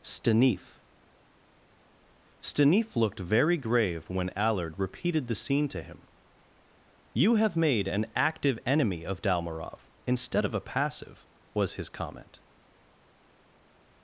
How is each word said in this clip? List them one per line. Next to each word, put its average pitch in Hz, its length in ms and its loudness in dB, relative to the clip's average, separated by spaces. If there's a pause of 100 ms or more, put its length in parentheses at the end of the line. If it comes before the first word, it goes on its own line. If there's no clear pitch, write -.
Stanief - 760 0 (1600)
stanief 165 540 2
looked 113 240 2
very 113 360 2
grave 110 540 0
when 92 220 0
Allard 95 480 -2
repeated 143 480 -2
the 117 80 0
scene 143 320 0
to 82 160 -6
him. 80 240 -16 (1040)
"You 202 220 4
have 208 200 0
made 135 320 2
an 101 280 0
active 139 500 0
enemy 113 400 0
of 92 160 -4
Dalmorov 85 680 -4 (160)
instead 127 360 0
of 147 120 -2
a 98 60 -2
passive," - 680 -6 (260)
was 101 200 0
his - 160 -6
comment. - 500 -10 (1600)